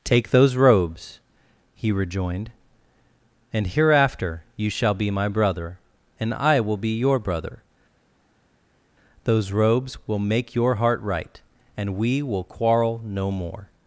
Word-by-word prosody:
Take 120 -2 +2
those 130 0 +6
robes," 100 -11 +3 0.6
he 110 - -2
rejoined,' 95 +2 -4 1.0
and 110 -3 -1
hereafter 135 - +2
you 105 0 -2
shall 105 0 +1
be 105 +1 -2
my 100 0 -1
brother, 95 -5 -1 0.4
and 115 0 -2
I 150 +1 +3
will 105 -2 -1
be 110 +2 -3
your 135 +2 +2
brother. 90 -7 -6 1.6
Those 110 -4 +1
robes 115 +5 +1
will 105 -1 -2
make 115 +4 -1
your 120 +1 +2
heart 120 +1 +1
right, 100 -6 -6 0.4
and 100 -2 -4
we 120 +7 0
will 100 -10 -4
quarrel 115 +3 +1
no 100 -3 -4
more." 95 +2 -8
110 Hz, 135 wpm, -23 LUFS, 100-120 Hz, 1.6 s, those